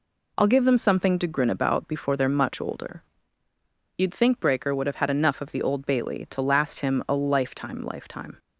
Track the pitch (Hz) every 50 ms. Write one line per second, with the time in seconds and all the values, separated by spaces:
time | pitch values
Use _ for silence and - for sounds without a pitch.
0 | _ _ _ _ _ _ _ - 208 208 233 269 247 254 254 240 - 214 185 185
1 | - 190 180 175 180 165 160 - 127 117 98 - 131 127 - - - - 156 -
2 | - - 139 139 135 131 143 143 135 - - - - - - - - - - 165
3 | _ _ _ _ _ _ _ _ _ _ _ _ _ _ _ _ _ _ _ -
4 | 185 180 - - 233 254 247 _ - 151 135 127 - 143 139 135 135 139 139 -
5 | 147 139 139 143 156 151 135 - 143 143 - 139 - - 139 139 139 - 139 123
6 | 82 - 71 57 - _ - - 131 135 139 143 151 - - - - 135 135 131
7 | - - 143 143 143 143 143 139 131 - - - - 120 - - - - - -
8 | - - - - - 151 143 - _ _ _